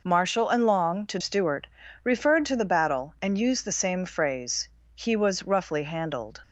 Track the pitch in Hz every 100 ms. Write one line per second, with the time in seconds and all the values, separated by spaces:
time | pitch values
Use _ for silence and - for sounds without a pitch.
0 | 185 175 180 226 226 240 233 196 170 185
1 | 208 185 - 202 175 139 - - - -
2 | 247 240 294 320 294 262 196 175 160 135
3 | 143 - 196 196 240 254 208 - 185 180
4 | 185 - 147 131 123 - - - _ -
5 | 226 220 208 185 185 196 - 151 147 165
6 | 165 135 110 113 -